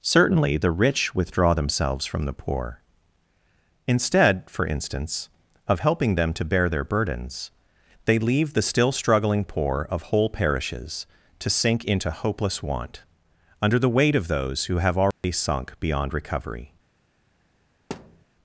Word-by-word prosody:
Certainly 70 +1 +5
the 90 +3 +1
rich 120 +11 +2
withdraw 90 -1 +2
themselves 70 -3 -1
from 80 - -4
the 70 - -4
poor. 65 -1 -6 1.1
Instead, 125 - +4
for - - -3
instance, 75 0 -5 0.4
of - - +1
helping 150 - +2
them 85 -1 +1
to 85 - -4
bear 90 +2 +2
their 70 -5 -3
burdens, - - -4 0.5
they 115 0 +5
leave 135 +7 +1
the - - +2
still 125 +2 +2
struggling 105 -4 +2
poor 75 -4 -3
of 85 -3 -4
whole 110 0 +1
parishes 65 - -3 0.3
to - - -4
sink 115 0 +2
into 95 -6 -1
hopeless 100 +3 -3
want, 70 -5 -7 0.6
under 105 +4 +4
the 130 +1 +3
weight 140 +5 +4
of 95 -11 0
those 65 -3 -2
who 90 - -2
have 90 0 +1
already 95 -1 +1
sunk 65 -6 -2
beyond 70 -3 -2
recovery. - - -7
90 Hz, 140 wpm, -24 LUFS, 70-110 Hz, 1.1 s, Certainly